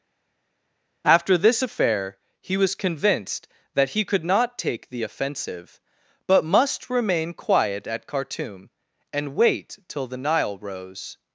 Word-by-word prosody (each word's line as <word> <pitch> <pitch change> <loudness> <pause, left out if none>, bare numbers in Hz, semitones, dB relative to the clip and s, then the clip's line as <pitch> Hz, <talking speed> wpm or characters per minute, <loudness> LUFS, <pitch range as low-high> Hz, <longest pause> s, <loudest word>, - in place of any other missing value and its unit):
After 175 +2 +6
this 220 +8 +5
affair 105 - 0 0.2
he 190 - -3
was 195 -1 +2
convinced 185 - 0 0.3
that 135 -1 +3
he 215 -1 0
could 195 -4 0
not 235 +7 +2
take 115 - -3
the 120 -2 -6
offensive, 110 -6 -6 0.5
but 190 - +6
must 250 - +2
remain 180 -9 0
quiet 105 - +1
at 115 0 -5
Khartoum, 130 -9 -6 0.4
and 145 -1 -4
wait 235 - +2
till 135 -3 -5
the 125 +1 -8
Nile 145 -8 0
rose. 95 -2 -9
155 Hz, 130 wpm, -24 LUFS, -, 0.5 s, After